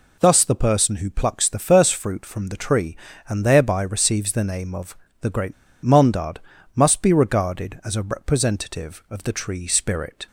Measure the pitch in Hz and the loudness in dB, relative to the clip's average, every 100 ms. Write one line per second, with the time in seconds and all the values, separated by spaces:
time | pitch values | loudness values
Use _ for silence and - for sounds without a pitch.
0 | _ _ 180 165 - 127 117 107 - 98 | _ _ 4 4 2 2 2 2 0 -2
1 | 98 - 120 - - 107 - 180 170 - | -4 -2 -2 -2 -4 -4 4 6 6 0
2 | 107 92 - 110 95 98 - 135 82 - | -6 -8 -10 -10 -8 -10 -2 0 -2 -12
3 | - - - 104 107 139 120 95 98 104 | -20 -20 -6 -2 4 4 4 -2 -2 -2
4 | - 107 101 117 98 92 92 92 90 - | -2 -2 -2 -4 -4 -6 -8 -10 -10 -18
5 | _ _ 113 110 95 - _ _ 120 143 | _ _ -6 -4 -6 -10 _ _ 4 6
6 | 135 98 80 85 - - - 123 147 - | 6 2 -6 -10 -20 -20 -10 0 2 4
7 | 202 165 120 107 92 90 95 - 113 101 | 2 4 4 0 -2 -6 -10 -10 -8 -6
8 | 98 - - 139 120 101 - - 78 - | -6 -8 -2 0 0 -2 -6 -10 -12 -16
9 | _ 104 - - - 92 87 - - 87 | _ -10 -8 -8 -8 -8 -2 -2 0 -4
10 | 73 _ - | -6 _ -18